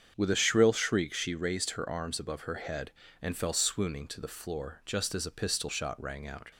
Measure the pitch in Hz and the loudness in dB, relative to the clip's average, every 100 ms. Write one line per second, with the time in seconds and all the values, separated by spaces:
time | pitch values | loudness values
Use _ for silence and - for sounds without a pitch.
0 | - - 98 95 - 113 113 113 - 107 | -12 0 2 4 6 8 8 8 2 2
1 | 80 - - 85 87 92 - - - 85 | 2 -2 -2 0 0 0 -2 -2 -4 -2
2 | 82 - 69 76 - 82 - 76 67 - | -4 -4 -6 -6 -6 -6 -4 -6 -6 -12
3 | - - 90 87 85 - - - 95 71 | -20 -8 -6 -2 0 2 2 2 -2 -2
4 | 71 - 73 - 87 80 67 - - 101 | -8 -10 -10 -8 -6 -6 -6 -10 -4 -2
5 | - 92 82 - 98 - 73 - 69 - | -2 -2 -4 -4 -2 -2 -2 -4 -4 -4
6 | 67 69 71 67 - | -8 -8 -8 -10 -12